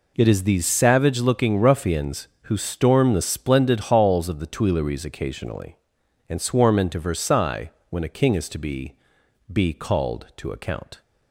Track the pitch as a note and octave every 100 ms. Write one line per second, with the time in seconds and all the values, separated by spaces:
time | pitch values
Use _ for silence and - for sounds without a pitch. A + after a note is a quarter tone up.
0 | _ - A2+ G2+ F#2+ F#2+ E2+ - B2 C3
1 | C#3+ B2 B2 B2 A#2 G2+ A#2+ C#3 F#2+ D#2
2 | C#2+ C#2 - _ - G#2 - - B2+ C3
3 | C3 F#2+ - - - C3 B2+ A2+ - A#2
4 | G#2 F2+ E2+ D2+ D#2 - G#2 E2 D2 C#2
5 | D#2 - C#2 C#2 A#1 G#1 G1+ _ _ _
6 | _ _ _ E2 - B2+ A#2+ G#2 F#2 F2
7 | E2+ E2 - C#3 D#2+ A1 C#2 _ _ F2
8 | D#2 - C#3 F#2 - D#2+ D2+ C2+ C#2+ _
9 | _ _ _ _ - F2+ F2 D2+ - F2
10 | B1 A#1 - - - G1+ - D2 - -
11 | _ _ _